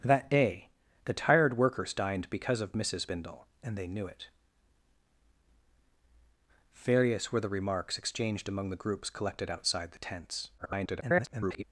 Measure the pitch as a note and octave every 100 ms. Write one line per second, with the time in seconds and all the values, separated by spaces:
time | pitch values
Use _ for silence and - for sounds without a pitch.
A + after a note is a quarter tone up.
0 | C#3 C3+ - C#3+ A#2+ F#2+ - _ _ _
1 | - - - D#3+ D3 A#2+ B2+ - F2+ -
2 | G2 G2 - G2+ - A#2 G2+ A2 G#2+ F2+
3 | - F2+ E2 C#2 - _ A#2+ G2+ F2+ G2+
4 | F#2+ - - _ _ _ _ _ _ _
5 | _ _ _ _ _ _ _ _ _ _
6 | _ - _ _ _ _ _ - - B2
7 | B2 A2+ - A#2 G2+ G2 G2 F#2+ - -
8 | - - A2+ G#2 - G2 G2 F#2 G#2+ G2
9 | - - G2+ - F#2+ E2+ - F#2 E2+ -
10 | - F2 D#2+ - - _ - G2 F#2+ F2+
11 | A#2 F3 B2+ A#2+ G2 - -